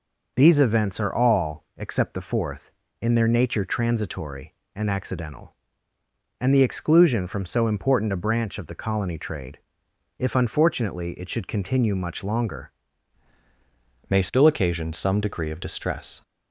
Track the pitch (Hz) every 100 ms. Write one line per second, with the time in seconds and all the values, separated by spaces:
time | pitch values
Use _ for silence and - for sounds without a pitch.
0 | _ _ _ - 151 147 127 110 104 -
1 | 104 - 123 101 78 76 _ - - -
2 | 113 92 - 117 78 71 - _ _ _
3 | 117 117 113 117 127 110 92 - 117 117
4 | 104 - 76 67 71 _ _ 98 104 98
5 | - 85 78 62 53 _ _ _ _ _
6 | _ _ _ _ 127 139 127 - - 165
7 | 175 117 90 101 92 120 113 104 - 127
8 | 107 95 104 113 113 - 82 85 - 107
9 | 95 80 - 78 65 73 _ _ _ _
10 | _ _ 127 131 120 147 165 - 107 73
11 | 87 - 90 117 - 107 95 131 113 95
12 | 87 - 98 113 113 69 69 _ _ _
13 | _ _ _ _ _ _ _ _ _ _
14 | _ 98 92 127 151 151 90 85 80 80
15 | 98 101 104 - 78 80 92 - 90 78
16 | - - _ _ _